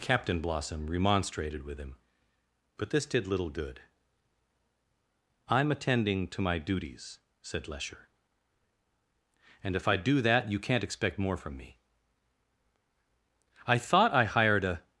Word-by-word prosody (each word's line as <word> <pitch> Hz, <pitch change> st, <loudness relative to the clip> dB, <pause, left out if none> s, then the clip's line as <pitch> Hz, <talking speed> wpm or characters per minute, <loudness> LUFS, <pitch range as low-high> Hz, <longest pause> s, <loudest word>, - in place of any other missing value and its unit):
Captain 90 Hz, -, +1 dB
Blossom 80 Hz, -1 st, -5 dB
remonstrated 90 Hz, -4 st, 0 dB
with 70 Hz, 0 st, -11 dB
him, 65 Hz, -3 st, -13 dB, 0.8 s
but 105 Hz, -, -7 dB
this 150 Hz, -2 st, +1 dB
did 125 Hz, -8 st, -1 dB
little 95 Hz, -4 st, -2 dB
good. 65 Hz, -2 st, -9 dB, 1.7 s
"I'm 135 Hz, +6 st, +3 dB
attending 105 Hz, -10 st, 0 dB
to -, -, -7 dB
my 90 Hz, -3 st, 0 dB
duties," 85 Hz, -5 st, -6 dB, 0.2 s
said -, -, -7 dB
Lesher. -, -, -9 dB, 1.5 s
"And 95 Hz, -2 st, -4 dB
if 95 Hz, -, -4 dB
I 100 Hz, -, +5 dB
do 135 Hz, +9 st, +2 dB
that 115 Hz, -1 st, +4 dB
you 100 Hz, 0 st, -2 dB
can't 120 Hz, +4 st, 0 dB
expect -, -, -3 dB
more 95 Hz, -2 st, -1 dB
from 80 Hz, -5 st, -12 dB
me." 65 Hz, -2 st, -18 dB, 1.9 s
"I 120 Hz, -1 st, +5 dB
thought 120 Hz, 0 st, +5 dB
I 125 Hz, -4 st, +5 dB
hired 105 Hz, -1 st, +4 dB
a 90 Hz, -2 st, -2 dB
95 Hz, 130 wpm, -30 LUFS, 80-115 Hz, 1.9 s, I